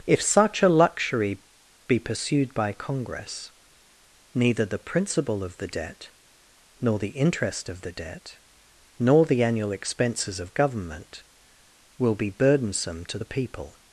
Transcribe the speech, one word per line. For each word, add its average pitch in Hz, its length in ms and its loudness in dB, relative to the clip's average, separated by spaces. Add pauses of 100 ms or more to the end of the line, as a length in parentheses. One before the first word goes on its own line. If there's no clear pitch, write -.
If 165 140 4
such - 420 4
a 190 60 8
luxury 127 720 2 (440)
be 117 120 4
pursued - 560 -2
by 104 180 -2
Congress, - 760 -8 (840)
neither 120 320 2
the 101 140 -6
principal 139 640 -2
of 90 140 -10
the 98 100 -8
debt, - 420 -10 (720)
nor 113 180 0
the 101 120 -4
interest 135 600 -2
of 90 120 -12
the 90 100 -10
debt, - 460 -14 (600)
nor 143 280 6
the 131 180 2
annual 113 280 0
expenses 104 680 -4
of 90 160 -10
government, 101 680 -4 (760)
will 117 160 2
be 104 160 -4
burdensome 104 760 0
to - 140 -10
the - 100 -8
people. 110 520 -8 (140)